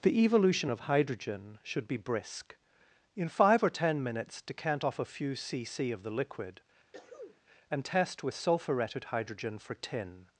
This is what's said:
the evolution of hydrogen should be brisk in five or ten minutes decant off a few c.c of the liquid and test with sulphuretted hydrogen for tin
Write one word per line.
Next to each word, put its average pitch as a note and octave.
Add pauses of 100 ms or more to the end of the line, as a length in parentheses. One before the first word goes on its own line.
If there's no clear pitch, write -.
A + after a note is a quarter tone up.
the A3+
evolution F#3+
of A#2
hydrogen G#2+
should -
be B2
brisk - (640)
in F3
five G#3+
or G3
ten D#3
minutes A#2
decant D3+
off C#3
a -
few C#3
c.c B2+
of G2+
the A2
liquid G#2+ (1080)
and C#3
test -
with C3+
sulphuretted D3
hydrogen A2+
for -
tin F#2 (120)